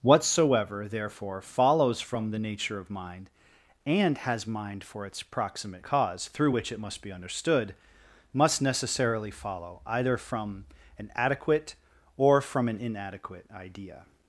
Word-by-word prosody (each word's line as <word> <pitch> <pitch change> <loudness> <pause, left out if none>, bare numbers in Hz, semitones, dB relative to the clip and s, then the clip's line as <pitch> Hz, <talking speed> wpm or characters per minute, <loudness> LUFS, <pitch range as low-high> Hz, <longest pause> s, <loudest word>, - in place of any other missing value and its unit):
Whatsoever 130 -8 +5
therefore 105 -3 -6
follows 130 +3 +4
from 110 -3 -4
the 110 - -4
nature 105 -1 -3
of 95 0 -12
mind, 95 -1 -11 0.6
and 165 -1 +3
has 115 -4 -3
mind 105 -3 -7
for 105 -1 -10
its 95 - -8
proximate 95 -3 -6
cause, 140 +7 0
through 150 -1 +2
which 120 -2 0
it 110 - -9
must 105 -1 -8
be 100 - -12
understood, 90 0 -1 0.6
must 155 +2 +5
necessarily 115 -5 +1
follow 90 -2 -9
either 125 +2 +1
from 100 -3 -7 0.3
an 105 0 -12
adequate 140 +5 +1 0.4
or 140 +1 +7
from 130 -3 -1
an 110 -2 -3
inadequate 100 -5 -8
idea. 90 +1 -15
110 Hz, 140 wpm, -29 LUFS, 100-130 Hz, 0.6 s, or